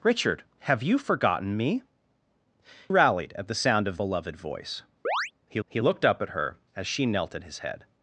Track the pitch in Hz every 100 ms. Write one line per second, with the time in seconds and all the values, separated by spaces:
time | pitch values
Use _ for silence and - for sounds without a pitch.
0 | 220 233 113 82 - _ - 127 139 269
1 | - 160 110 87 98 104 127 247 _ _
2 | _ _ _ _ _ _ _ - - 190
3 | 143 92 73 - 101 110 135 107 101 90
4 | 101 90 82 80 82 50 - - _ _
5 | - 762 - _ _ 113 - 117 135 -
6 | 120 101 101 82 71 - _ - 92 -
7 | 127 98 82 85 85 - 67 - - _